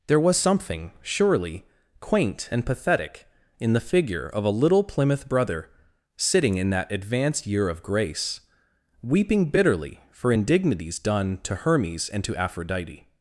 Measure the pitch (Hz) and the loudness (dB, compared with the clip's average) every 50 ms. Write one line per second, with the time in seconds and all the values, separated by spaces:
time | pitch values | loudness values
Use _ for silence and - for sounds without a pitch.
0 | _ - 147 156 156 180 175 - - 185 196 190 - - 85 80 82 82 - - | _ 2 2 4 4 4 2 4 2 2 0 0 -2 -6 -8 -8 -8 -14 -16 -16
1 | - - - - 202 202 175 104 87 87 80 - - _ _ _ _ _ _ _ | -12 -8 -2 0 2 2 2 0 0 -4 -8 -10 -14 _ _ _ _ _ _ _
2 | - - 214 214 156 101 - - - - - 120 120 - 127 - - 180 175 - | -4 0 0 2 2 0 -2 -6 -8 -4 -4 -2 -2 -2 -4 -2 0 0 0 0
3 | 78 73 - - - _ _ _ _ _ _ _ 117 113 113 117 - - - 180 | -2 -8 -14 -20 -20 _ _ _ _ _ _ _ 0 2 2 2 0 2 2 2
4 | 170 113 90 80 65 - - 107 101 104 101 110 139 165 185 196 202 - - - | 2 2 -4 -6 -6 -6 -6 0 0 0 2 2 4 4 4 4 2 0 -2 0
5 | 139 143 139 139 - - 131 127 123 101 87 80 - - _ _ _ _ _ _ | 2 2 0 -2 -2 -2 0 0 0 0 -4 -8 -8 -14 _ _ _ _ _ _
6 | _ _ _ - - - - 185 156 113 95 92 92 98 98 92 - - 104 98 | _ _ _ -6 -2 2 2 4 4 4 2 2 2 2 2 0 0 -2 -6 -6
7 | 95 104 120 127 135 147 151 - - 104 101 101 101 90 82 82 - - 98 107 | -4 -2 -2 0 0 0 -2 -4 -4 -2 0 0 0 0 -2 -6 -6 -2 0 0
8 | 107 80 73 - - - - - _ _ _ _ _ _ _ _ _ _ _ _ | 0 -2 -4 -6 -6 -8 -8 -10 _ _ _ _ _ _ _ _ _ _ _ _
9 | - 117 147 196 208 - 220 208 180 147 - 190 202 165 104 82 73 71 - - | -2 0 2 2 4 2 2 2 2 2 2 4 4 4 2 2 -4 -10 -12 -18
10 | _ _ _ - - 123 120 110 101 101 160 190 190 160 107 82 82 80 87 - | _ _ _ -2 2 2 4 4 4 4 2 4 4 0 0 0 -4 -10 -10 -4
11 | - 107 107 101 98 95 95 92 - - 101 - - 160 165 147 101 85 85 80 | -2 0 0 0 0 -2 -4 -6 -6 -8 -8 -2 0 2 2 2 2 -2 -4 -6
12 | - - - 101 95 - 113 - 90 90 - 87 85 82 95 92 87 - 71 - | -8 -6 -6 -6 -4 -4 -4 -4 -4 -4 -4 -8 -6 -4 -4 -6 -6 -8 -14 -18
13 | - _ _ _ | -20 _ _ _